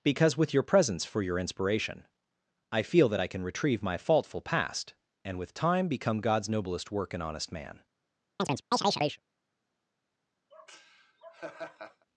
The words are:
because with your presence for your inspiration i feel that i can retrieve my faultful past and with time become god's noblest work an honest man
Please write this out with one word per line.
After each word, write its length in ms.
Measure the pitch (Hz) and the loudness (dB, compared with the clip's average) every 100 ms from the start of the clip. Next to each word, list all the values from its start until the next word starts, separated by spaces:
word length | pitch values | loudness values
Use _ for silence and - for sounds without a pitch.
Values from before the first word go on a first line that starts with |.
because 320 | 151 135 160 | 0 4 2
with 160 | 135 156 | 4 2
your 120 | 135 | 2
presence 420 | 131 196 135 82 | 4 4 4 -2
for 160 | - 110 | -4 -2
your 160 | 92 87 | 0 0
inspiration 680 | 90 - 95 107 - - - _ _ _ _ _ _ | -2 -2 0 0 -2 -10 -18 _ _ _ _ _ _
i 100 | 110 | -2
feel 260 | 104 170 131 | 4 6 6
that 120 | 101 | 4
i 80 | 92 | -2
can 160 | 98 | -4
retrieve 400 | 90 - 156 113 | -6 -2 0 0
my 140 | 98 87 | 0 -2
faultful 440 | - 156 - 85 | 4 2 2 -10
past 520 | - 160 87 - - _ _ _ | -4 -2 -2 -6 -12 _ _ _
and 120 | 98 92 | -8 -6
with 160 | 90 | -8
time 360 | - 160 185 185 | -2 0 0 0
become 320 | 127 123 110 | -2 -2 0
god's 280 | 113 110 101 | 0 0 0
noblest 400 | 110 92 87 - | -2 -2 -6 -4
work 240 | 101 92 | -4 -4
an 80 | 92 | -6
honest 300 | 80 78 - | -6 -8 -10
man 300 | 85 65 - _ _ _ _ _ - 175 131 _ 247 202 - 143 - _ _ _ _ _ _ _ _ _ _ _ _ _ 640 640 - _ _ _ _ 659 - - - - _ - _ _ | -10 -12 -16 _ _ _ _ _ -6 -4 -4 _ -2 0 0 -2 -4 _ _ _ _ _ _ _ _ _ _ _ _ _ -20 -20 -20 _ _ _ _ -20 -16 -16 -12 -14 _ -20 _ _